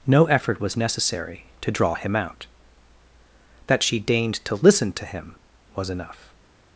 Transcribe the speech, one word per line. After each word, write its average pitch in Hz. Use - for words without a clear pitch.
No 143
effort 131
was -
necessary 95
to -
draw 101
him 98
out; 95
that 131
she 113
deigned 113
to 107
listen 120
to -
him 82
was 92
enough. -